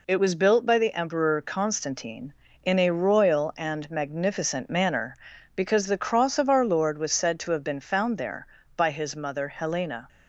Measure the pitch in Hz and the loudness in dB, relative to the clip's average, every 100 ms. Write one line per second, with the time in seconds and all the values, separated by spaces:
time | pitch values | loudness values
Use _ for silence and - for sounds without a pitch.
0 | - 190 196 165 190 233 233 233 226 - | 0 2 2 4 4 4 4 2 2 -2
1 | 165 165 160 151 - 190 214 208 143 131 | -4 0 2 0 -2 -2 -2 -2 -6 -8
2 | 117 110 135 - _ _ - 190 180 170 | -10 -12 -14 -16 _ _ 0 2 2 2
3 | 190 214 196 147 151 - 160 156 151 156 | 4 6 6 4 0 -4 -6 -6 -4 -4
4 | 147 156 185 196 160 135 117 170 190 131 | -4 -2 -2 -2 -4 -6 -4 0 0 -2
5 | 117 - - - - - 190 214 190 196 | -6 -12 -20 -20 -12 -6 0 0 2 -2
6 | - 233 269 - 269 269 240 165 156 151 | 2 2 2 2 4 4 4 2 2 -2
7 | 156 - 175 165 - 160 143 143 - 196 | -2 0 0 -2 -2 -2 -2 -6 -2 0
8 | 233 226 117 - - - _ - 165 147 | 0 -2 -6 -8 -14 -20 _ 0 0 0
9 | 147 151 143 139 143 - 160 175 175 117 | -6 -6 -6 -6 -8 -6 -4 -2 -4 -6
10 | - _ | -12 _